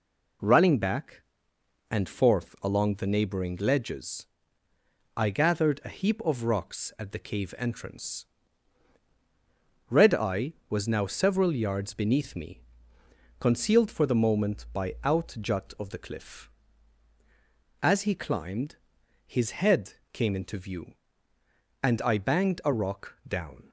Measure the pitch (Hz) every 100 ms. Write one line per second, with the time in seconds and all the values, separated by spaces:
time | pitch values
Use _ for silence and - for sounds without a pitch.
0 | _ _ _ _ 101 127 185 131 95 113
1 | - - _ _ _ _ _ _ _ 110
2 | 95 - 127 98 - - 98 101 104 101
3 | 101 104 104 95 90 90 104 139 - 71
4 | - - - _ _ _ _ _ _ _
5 | _ - 110 101 160 165 156 143 - -
6 | 196 220 - 131 117 104 - - - -
7 | 104 107 - 104 95 - 120 113 - -
8 | - - - _ _ _ _ _ _ _
9 | _ _ _ _ _ _ _ _ _ 127
10 | 208 - 101 92 135 - _ 107 104 110
11 | 98 - 196 190 185 135 104 98 101 -
12 | 107 131 - - 76 - - - - -
13 | _ _ - - 123 117 - 220 220 -
14 | 139 117 110 107 104 101 - 98 95 -
15 | 135 165 165 117 104 98 - - 98 -
16 | - 73 - - - _ _ _ _ _
17 | _ _ _ _ _ _ _ _ 147 196
18 | 208 196 - 107 80 101 147 - _ _
19 | _ _ _ 127 117 - 202 151 95 -
20 | _ - 113 95 98 101 92 90 - _
21 | _ _ _ _ _ _ _ _ 127 113
22 | 123 107 98 160 196 180 151 117 98 101
23 | - - - 92 78 65 -